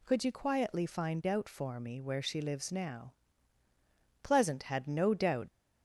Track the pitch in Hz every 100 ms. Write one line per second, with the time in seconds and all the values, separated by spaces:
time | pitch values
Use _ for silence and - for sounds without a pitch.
0 | - 254 254 - 277 269 247 175 170 -
1 | 160 160 185 214 - - 135 120 120 127
2 | 135 135 139 156 147 143 - 185 175 117
3 | 123 _ _ _ _ _ _ _ _ _
4 | _ _ - 277 185 131 - 135 135 147
5 | 196 208 180 131 113 _ _ _